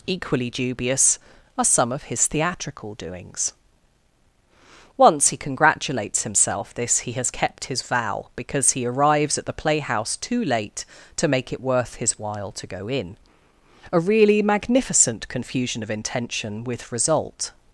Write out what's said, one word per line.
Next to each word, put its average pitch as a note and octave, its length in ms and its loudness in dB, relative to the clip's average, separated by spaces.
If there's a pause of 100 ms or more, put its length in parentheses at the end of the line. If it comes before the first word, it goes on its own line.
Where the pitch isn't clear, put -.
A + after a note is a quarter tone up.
Equally C#3 420 -2
dubious B2 680 0 (380)
are C4 80 0
some B2 260 2
of C#3 120 -6
his - 220 -2
theatrical D3+ 720 -4
doings. F#2 580 -8 (1400)
Once F#3+ 320 8
he D3+ 80 -2
congratulates C3+ 880 2
himself G2 500 0
this - 260 0
he A#2+ 140 -6
has B2 180 -4
kept - 360 -4
his C3 160 -4
vow A2 540 -4
because B2+ 360 0
he B2 140 -4
arrives D3 520 2
at - 80 -8
the C3 80 -6
playhouse C#3 640 -2
too A#3+ 260 -2
late A#2 400 -2 (320)
to E3+ 120 0
make C3 260 0
it - 80 -8
worth B2+ 340 0
his - 220 0
while G#2 340 -6
to - 160 -12
go F#2+ 220 -10
in, G#2+ 260 -4 (760)
a F3 80 4
really G#3 420 6
magnificent G#3 880 2
confusion B2 560 -4
of G#2+ 80 -6
intention A2 720 -6
with A#2+ 280 -8
result. A#2+ 600 -2 (220)